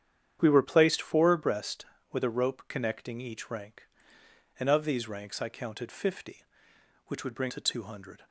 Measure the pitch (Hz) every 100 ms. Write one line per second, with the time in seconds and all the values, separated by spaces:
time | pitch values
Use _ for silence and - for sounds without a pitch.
0 | _ _ _ _ 151 143 - 165 160 -
1 | - 156 170 170 147 104 - - - _
2 | _ 135 123 117 127 135 - 139 117 -
3 | - 117 127 110 - 113 104 - _ _
4 | _ - - _ _ _ 131 151 151 127
5 | 110 101 101 - 120 - 117 110 120 -
6 | 196 180 - - _ _ _ _ _ _
7 | _ 143 131 113 131 117 - 123 98 107
8 | 92 95 _